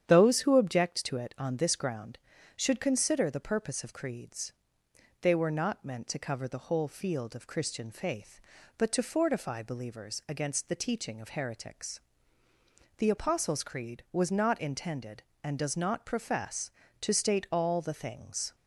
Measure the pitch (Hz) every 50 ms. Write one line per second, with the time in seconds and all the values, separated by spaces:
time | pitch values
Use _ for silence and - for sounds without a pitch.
0 | _ - 170 170 202 240 247 - - 285 269 262 220 170 - 175 175 175 _ -
1 | - - 139 123 120 - - - 139 135 127 120 165 170 - - - 131 117 107
2 | 107 117 120 - _ _ - - - - _ - - - 262 - - 277 262 247
3 | - - 311 285 202 151 135 143 - - 214 214 - - 135 - - 120 - -
4 | - 131 120 120 120 117 - - - - _ _ _ _ _ _ _ _ _ -
5 | - _ _ _ - 180 175 165 165 160 156 151 160 202 - _ - 139 127 117
6 | - - - 147 - - 143 127 131 123 - - - - 170 160 156 143 - -
7 | - 190 165 139 117 110 - 117 - - - 165 - - - - 117 113 - -
8 | - 180 131 104 - - - - - - - - - - _ - 226 220 - -
9 | 240 - - 311 330 330 269 - - 170 120 113 110 - 123 120 123 120 110 113
10 | 101 104 - - _ - 147 139 151 143 139 - - - 180 - - 247 240 220
11 | - - 110 110 110 - - 156 135 120 113 - - - - _ - - - -
12 | _ _ _ _ _ _ _ _ _ _ _ _ _ _ _ - - _ _ -
13 | 220 214 202 - - 302 330 330 - - 151 - - - - 135 120 117 120 -
14 | - _ - 175 180 175 196 202 214 226 226 - 160 147 135 - - 180 151 135
15 | 113 107 107 - _ _ _ _ - 147 143 135 151 143 - 170 175 185 226 -
16 | _ - - 226 - - 247 139 101 - - - - - _ _ - _ _ _
17 | - - 208 - - 220 202 196 - - - 170 170 170 175 175 160 165 151 -
18 | - 120 113 - - 98 - - - - - _ _